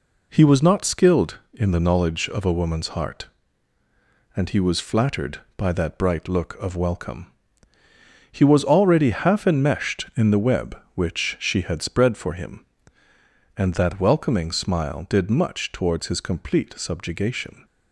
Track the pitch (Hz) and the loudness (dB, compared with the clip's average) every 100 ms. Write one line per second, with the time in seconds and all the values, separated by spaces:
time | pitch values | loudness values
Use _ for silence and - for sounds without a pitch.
0 | _ _ _ - 151 135 165 202 - - | _ _ _ 6 6 8 4 2 -2 2
1 | 180 156 80 - _ - 101 85 87 90 | 4 4 0 -6 _ -2 0 2 2 2
2 | 85 82 - - 92 85 85 80 80 90 | 0 -2 -6 -2 -2 0 -2 -4 -6 -6
3 | 78 - - _ _ _ _ _ _ _ | -8 -10 -20 _ _ _ _ _ _ _
4 | _ _ _ - 90 104 90 85 - 110 | _ _ _ -6 -2 0 2 0 -2 -2
5 | 135 - 69 - _ - 95 87 78 _ | -2 -4 -8 -10 _ -6 -4 -2 -4 _
6 | 92 82 - 90 82 - 92 87 87 90 | -2 -2 -2 -4 -4 -8 -8 -4 -4 -4
7 | - 60 87 _ _ _ _ _ _ _ | -8 -14 -16 _ _ _ _ _ _ _
8 | _ _ _ - 143 147 139 165 196 170 | _ _ _ 2 6 6 6 4 6 4
9 | 139 98 165 208 196 143 143 120 - - | 2 2 0 2 2 2 0 -2 -4 -8
10 | - - 110 104 117 98 58 - _ - | -8 0 2 4 2 -2 -4 -14 _ -4
11 | 82 - - - - 98 87 80 - - | -4 -4 -8 -6 -4 -4 -2 -6 -4 2
12 | 127 107 87 85 78 - _ _ _ _ | 2 0 -8 -8 -12 -14 _ _ _ _
13 | _ _ _ _ _ - 95 87 90 98 | _ _ _ _ _ -2 -2 0 -2 0
14 | 92 - - 107 82 - - 85 73 73 | 0 2 0 -2 -4 -6 -2 -2 -4 -8
15 | 92 101 92 127 180 - - - 90 82 | -2 0 2 0 0 -4 -12 -4 -2 -2
16 | - 87 - 87 - 170 - - - - | -4 -6 -4 -8 -2 -2 -2 -12 -10 -8
17 | - 85 104 - - - _ _ _ | -8 -6 -6 -6 -12 -16 _ _ _